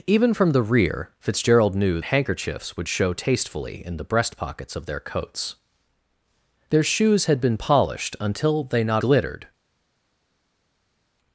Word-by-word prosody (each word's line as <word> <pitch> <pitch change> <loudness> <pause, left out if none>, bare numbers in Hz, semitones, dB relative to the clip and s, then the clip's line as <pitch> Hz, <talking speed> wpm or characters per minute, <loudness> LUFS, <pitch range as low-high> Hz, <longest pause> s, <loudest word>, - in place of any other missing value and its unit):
Even 220 +4 +4
from 195 -5 +3
the 130 -4 +3
rear, 115 +2 +1
Fitzgerald 115 -5 +3
knew 95 -4 0
handkerchiefs 135 -10 -2
would - - -6
show 90 -2 0
tastefully 125 +7 -3
in 85 -1 -8
the 75 - -9
breast 115 +1 0
pockets - - -9
of - - -9
their - - -6
coats. - - -6 1.2
Their 155 0 +4
shoes 210 +3 +3
had 145 -5 +2
been 125 -4 +1
polished - - +1
until 150 +9 -1
they 120 -2 0
not 110 0 0
glittered. 130 +4 +1
120 Hz, 135 wpm, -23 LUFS, 105-155 Hz, 1.2 s, Even